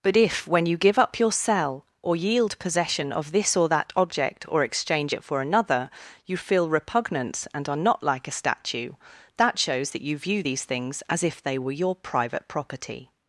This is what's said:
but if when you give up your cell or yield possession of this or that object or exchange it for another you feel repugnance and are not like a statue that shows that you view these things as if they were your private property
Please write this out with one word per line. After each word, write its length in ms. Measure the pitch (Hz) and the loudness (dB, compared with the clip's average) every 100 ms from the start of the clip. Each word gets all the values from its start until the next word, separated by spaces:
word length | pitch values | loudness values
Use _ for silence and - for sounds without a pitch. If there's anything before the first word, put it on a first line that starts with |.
but 140 | 196 208 | 4 6
if 300 | 214 - - | 4 2 2
when 180 | 170 | 2
you 120 | 170 170 | 4 4
give 200 | 196 208 | 6 6
up 220 | - - | 2 2
your 120 | 226 | 0
cell 540 | 208 - 202 147 135 _ _ | 2 0 2 0 -4 _ _
or 140 | 180 | -2
yield 420 | 170 190 240 220 - | 0 2 2 2 -2
possession 520 | 185 165 165 - 143 | -2 0 0 -2 -2
of 200 | - 151 | -4 0
this 240 | 185 196 | 0 2
or 140 | 185 165 | 2 4
that 240 | 156 - | 2 2
object 500 | - 180 - 135 - - | 0 0 0 -2 -4 -2
or 160 | 160 | 0
exchange 500 | 131 - - 156 147 | 0 -2 0 0 0
it 120 | - | -4
for 180 | - 139 | -2 -4
another 500 | 139 208 220 131 131 - - - - | 2 0 2 0 -2 -14 -20 -20 -8
you 100 | 185 | -8
feel 320 | - 190 165 | 0 0 2
repugnance 800 | 156 - 233 233 151 120 - - | 0 2 -2 0 -4 -4 -6 -8
and 160 | 147 143 | -6 -4
are 80 | 143 | 0
not 260 | 196 - | 2 2
like 240 | 147 131 - | 0 -2 -4
a 40 | |
statue 600 | - 143 - - 120 123 147 - - - - | -4 -2 -2 -4 -6 -8 -12 -20 -20 -20 0
that 220 | 240 - | 0 2
shows 320 | - 131 139 | -2 0 -2
that 120 | - | -6
you 140 | 143 147 | -6 -4
view 260 | 180 208 | -2 -2
these 240 | 147 127 | -2 -4
things 400 | - 127 127 143 - | -4 -4 -4 -8 -4
as 140 | 165 | 0
if 180 | 170 - | 0 -2
they 180 | 139 135 | -4 -4
were 120 | 131 | -4
your 240 | 139 185 | -2 -2
private 540 | 180 - 131 120 - - | -4 -2 -2 0 -4 -6
property 600 | 151 143 131 - 110 131 _ | -8 -8 -12 -12 -12 -14 _